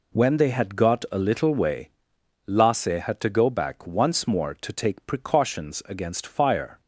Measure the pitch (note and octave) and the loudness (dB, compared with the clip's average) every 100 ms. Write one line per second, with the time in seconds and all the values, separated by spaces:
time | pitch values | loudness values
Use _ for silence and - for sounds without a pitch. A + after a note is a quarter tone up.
0 | _ A2 B2 D3+ C#3+ B2 G2+ G2+ A2+ A#2 | _ 0 2 4 2 2 -4 2 2 2
1 | - G2 G2 A#2 D#3 C#3 D#2+ C2 - _ | -2 -2 0 0 0 2 0 -2 -10 _
2 | _ _ _ _ - G2+ A2+ A#2 - E2+ | _ _ _ _ -2 4 4 4 -2 -2
3 | G2 G#2+ A2 G#2 A#2+ A2+ C#2+ - - F2 | -4 -4 -2 2 2 0 -4 -8 -8 0
4 | D3 E3 - F#2+ D2 D2 - - A2 - | 0 0 -2 -2 -2 -6 -12 -4 -4 -4
5 | - C#3 - D#3 C3+ - D2 - - F#2+ | -8 -8 2 2 2 -4 -10 -12 -10 -8
6 | F2 F2 - - C#3 F#2+ C2 - | -6 -8 -8 0 2 2 -4 -14